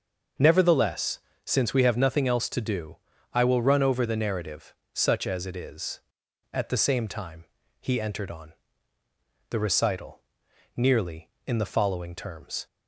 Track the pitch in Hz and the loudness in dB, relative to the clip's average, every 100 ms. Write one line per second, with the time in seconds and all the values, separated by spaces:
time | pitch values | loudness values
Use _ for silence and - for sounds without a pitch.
0 | _ _ _ - 147 165 175 147 104 80 | _ _ _ 4 6 6 6 6 2 0
1 | - - _ _ - - 120 135 123 117 | -8 -8 _ _ -2 0 2 4 4 4
2 | 135 147 131 123 - - 107 95 78 73 | 0 2 0 0 -2 -4 -2 -4 -6 -14
3 | _ _ _ 123 127 127 120 143 139 123 | _ _ _ 0 2 2 2 2 2 0
4 | 113 110 107 95 80 76 - _ _ - | -2 -2 -2 -4 -6 -12 -16 _ _ -4
5 | - 117 113 92 92 90 78 76 - - | 0 0 -2 -4 -4 -8 -10 -10 -12 -12
6 | _ _ _ _ _ - 120 117 - 127 | _ _ _ _ _ -6 -4 -2 0 0
7 | 113 - 87 85 - _ _ _ - 123 | -2 -6 -8 -12 -18 _ _ _ -2 -2
8 | 107 104 95 82 80 _ _ _ _ _ | -2 -4 -8 -8 -14 _ _ _ _ _
9 | _ _ _ _ _ 113 104 - 110 95 | _ _ _ _ _ -2 0 2 0 -2
10 | 69 - _ _ _ _ _ - 127 123 | -8 -18 _ _ _ _ _ 0 4 4
11 | 87 80 - _ - 117 104 - 101 92 | 0 -8 -16 _ -4 -2 0 0 0 -2
12 | 87 85 95 82 73 - - _ | -6 -10 -10 -12 -10 -12 -12 _